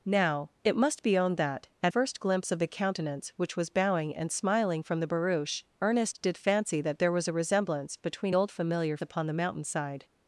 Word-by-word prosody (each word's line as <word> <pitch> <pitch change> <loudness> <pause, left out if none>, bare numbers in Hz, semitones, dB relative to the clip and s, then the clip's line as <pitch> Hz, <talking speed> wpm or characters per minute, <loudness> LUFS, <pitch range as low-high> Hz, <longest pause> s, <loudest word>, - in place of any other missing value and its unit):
Now, 180 -8 +2
it 215 -2 +4
must 290 +5 +2
be 205 -5 +4
owned 180 -1 +2
that, 140 -5 -1 0.2
at 175 - +4
first 245 +8 +1
glimpse 190 -2 0
of 185 - 0
the 170 - +2
countenance 165 -6 -3
which 180 -2 -3
was 170 -2 -2
bowing 180 -6 +1
and 160 0 -4
smiling 190 -5 +1
from 165 +1 -2
the 165 - -1
barouche, 170 -2 0 0.2
Ernest 225 +3 +2
did 180 -3 0
fancy 200 -5 +1
that 150 -1 -2
there 175 -1 +4
was 175 0 0
a - - +1
resemblance 165 -3 0
between 180 +3 -3
old 195 +3 +3
familiar 165 -3 -1
upon 165 -1 -3
the 155 - -3
mountainside. 150 -4 -3
175 Hz, 200 wpm, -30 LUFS, 160-195 Hz, 0.2 s, it